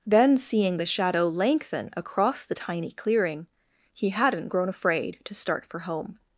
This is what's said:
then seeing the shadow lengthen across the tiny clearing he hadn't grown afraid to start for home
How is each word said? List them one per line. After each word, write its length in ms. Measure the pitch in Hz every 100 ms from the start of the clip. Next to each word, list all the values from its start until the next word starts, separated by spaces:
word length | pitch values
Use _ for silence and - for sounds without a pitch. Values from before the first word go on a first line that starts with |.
then 320 | - 214 262 269
seeing 400 | - 220 190 175
the 80 |
shadow 420 | 170 - 185 175 175
lengthen 640 | 165 214 302 - 147 101
across 500 | - - - 214 277
the 100 | -
tiny 360 | - - 175 165
clearing 560 | - 214 226 175 151 165 _ _ _ _
he 160 | - 196
hadn't 380 | 196 262 175 -
grown 220 | 185 185
afraid 500 | - 185 160 147 175
to 80 | -
start 320 | 202 - 165
for 140 | - -
home 400 | 175 160 - 180 _